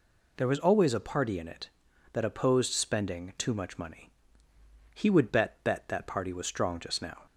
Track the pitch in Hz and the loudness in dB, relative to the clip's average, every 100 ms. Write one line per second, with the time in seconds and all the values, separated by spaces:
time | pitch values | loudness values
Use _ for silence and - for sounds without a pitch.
0 | _ _ _ - 127 143 170 214 165 113 | _ _ _ -4 0 2 4 6 4 2
1 | - 151 120 92 82 - - _ _ _ | -2 -2 0 -2 -6 -14 -18 _ _ _
2 | _ 123 107 - 131 127 113 - - 110 | _ -2 -2 0 4 4 2 -2 -2 -2
3 | 98 87 90 - - 107 90 - 82 - | -2 -6 -10 -6 -4 -4 -6 -8 -12 -12
4 | - _ _ _ _ _ - - - - | -20 _ _ _ _ _ -20 -20 -20 -2
5 | 208 185 113 - 98 _ - 95 - 92 | 4 4 4 0 0 _ -4 -4 -4 -8
6 | - 101 92 90 - - 98 85 - - | -4 -6 -6 -6 -8 -2 -2 -2 -6 -6
7 | 85 78 - | -6 -14 -20